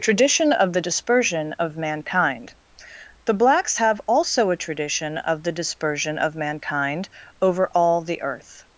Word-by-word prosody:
Tradition 280 Hz, +8 st, +4 dB
of 190 Hz, -2 st, +3 dB
the 180 Hz, -, +1 dB
Dispersion 175 Hz, -2 st, +1 dB
of 165 Hz, -2 st, -3 dB
Mankind. 155 Hz, +3 st, -2 dB, 0.7 s
The 225 Hz, -, +2 dB
blacks 275 Hz, -, +4 dB
have 220 Hz, -2 st, +2 dB
also 240 Hz, -, +2 dB
a 180 Hz, -, 0 dB
tradition 155 Hz, -1 st, -4 dB
of 160 Hz, -1 st, -3 dB
the 170 Hz, -, -2 dB
dispersion 155 Hz, -2 st, -3 dB
of 160 Hz, 0 st, -1 dB
mankind 150 Hz, +2 st, -3 dB, 0.3 s
over 185 Hz, 0 st, +2 dB
all 170 Hz, -1 st, +3 dB
the 170 Hz, 0 st, -6 dB
earth. -, -, -9 dB
170 Hz, 145 wpm, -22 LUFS, 155-215 Hz, 0.7 s, Tradition